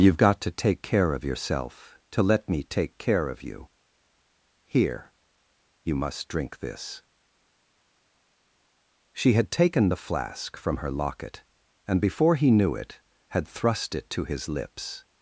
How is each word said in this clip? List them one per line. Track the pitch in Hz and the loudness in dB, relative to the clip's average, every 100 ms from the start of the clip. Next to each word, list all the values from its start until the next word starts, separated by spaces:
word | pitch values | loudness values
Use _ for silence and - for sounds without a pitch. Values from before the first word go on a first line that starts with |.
"You've | 98 82 | 6 6
got | 104 101 | 4 4
to | 95 | -6
take | - 110 92 | -2 -2 -2
care | - 107 85 | 0 0 2
of | 69 | -2
yourself | 71 62 - 71 62 - - - _ | -4 -6 -4 -4 -4 -12 -20 -20 _
to | - | -2
let | 98 107 - | 2 2 0
me | 80 | -6
take | - - 80 _ | -4 -4 -4 _
care | - 98 71 | -2 0 -2
of | 62 | -6
you. | 67 50 - _ _ _ _ _ _ _ _ _ | -12 -14 -18 _ _ _ _ _ _ _ _ _
Here! | _ 135 85 57 - _ _ _ _ _ _ _ | _ 0 0 -2 -14 _ _ _ _ _ _ _
You | 82 | -4
must | 69 69 - - | -2 -4 -8 -8
drink | 82 65 - | -6 -6 -10
this." | 62 50 - - _ _ _ _ _ _ _ _ _ _ _ _ _ _ _ _ _ _ _ _ _ | -12 -12 -14 -16 _ _ _ _ _ _ _ _ _ _ _ _ _ _ _ _ _ _ _ _ _
She | - 135 | 0 4
had | 110 110 | 4 2
taken | - 175 147 98 | 2 2 4 2
the | 90 | 2
flask | - 76 55 - - - | -4 -4 -4 -10 -14 -6
from | - 71 | -4 -2
her | 71 | -4
locket | 69 73 - - - _ _ _ _ - | -4 -4 -6 -14 -14 _ _ _ _ -2
and | 92 | 2
before | 101 - 160 | 2 2 2
he | 156 139 | 4 6
knew | 107 95 | 6 4
it | 57 - - _ _ _ | 0 -10 -16 _ _ _
had | 92 82 | -4 -4
thrust | - 117 110 - | -2 0 0 -6
it | 76 - | -8 -6
to | - | -6
his | 76 69 - | -4 -6 -4
lips. | 73 - - - - _ _ | -6 -6 -10 -14 -16 _ _